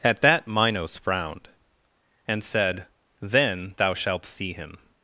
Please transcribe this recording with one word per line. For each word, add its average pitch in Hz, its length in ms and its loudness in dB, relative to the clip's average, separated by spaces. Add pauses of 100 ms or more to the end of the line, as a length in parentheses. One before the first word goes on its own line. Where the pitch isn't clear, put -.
At 117 200 2
that 151 260 4
Minos 107 500 0
frowned 87 520 -4 (760)
and 107 160 -2
said, 95 420 0 (340)
"Then 101 580 0
thou 95 160 2
shalt 92 320 -2
see 92 280 -6
him." 82 240 -14 (260)